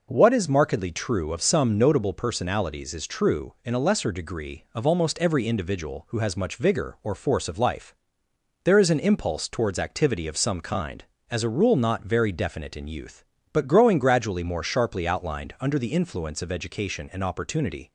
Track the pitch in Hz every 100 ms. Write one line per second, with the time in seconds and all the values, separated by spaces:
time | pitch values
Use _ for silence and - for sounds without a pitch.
0 | _ 117 208 254 170 139 151 117 90 -
1 | - 107 78 85 - 165 123 104 127 151
2 | 101 92 120 - 87 104 85 73 67 82
3 | - - 202 82 67 _ - 123 156 214
4 | 120 92 85 85 71 69 _ 113 131 180
5 | 160 - 170 156 107 117 87 98 78 69
6 | - 113 107 98 92 - 156 165 65 -
7 | 110 95 - 107 - 85 120 76 - _
8 | _ _ _ _ _ _ - 202 170 156
9 | 196 208 90 76 - - 107 92 80 -
10 | 147 98 78 76 120 90 - 107 71 58
11 | - _ _ 117 113 117 240 185 113 110
12 | 95 117 110 85 90 - 71 76 73 78
13 | 62 - _ _ _ 156 131 175 240 175
14 | 131 123 110 90 87 85 - 131 117 95
15 | 85 90 82 73 73 - 135 147 117 156
16 | 175 95 78 78 85 87 85 - 98 -
17 | 71 92 95 90 85 156 117 76 64